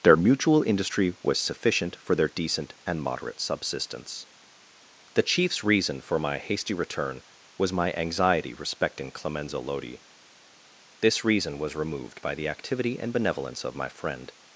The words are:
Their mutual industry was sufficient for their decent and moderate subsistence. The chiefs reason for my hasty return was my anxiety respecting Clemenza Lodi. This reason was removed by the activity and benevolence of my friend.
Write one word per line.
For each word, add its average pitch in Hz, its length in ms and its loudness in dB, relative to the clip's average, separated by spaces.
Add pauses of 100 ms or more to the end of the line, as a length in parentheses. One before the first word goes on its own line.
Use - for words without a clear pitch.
Their 85 120 12
mutual 135 480 4
industry 95 580 0
was 69 180 0
sufficient - 600 0
for - 140 0
their 78 120 4
decent 78 460 -4 (120)
and 82 160 -2
moderate 64 380 -6
subsistence. - 840 -6 (880)
The - 80 6
chiefs - 420 0
reason 98 380 2
for - 160 0
my 73 200 0
hasty - 360 -4
return 71 480 -4 (360)
was 92 160 0
my 87 200 2
anxiety 82 600 2
respecting 71 580 -4
Clemenza 73 480 -6
Lodi. 64 380 -6 (1040)
This 110 240 4
reason 90 340 2
was 76 160 -4
removed 76 460 -6
by 71 140 -4
the 76 120 -4
activity 123 520 -4
and 120 140 -4
benevolence 78 520 0
of 64 120 -6
my 65 140 -4
friend. 67 440 -8 (220)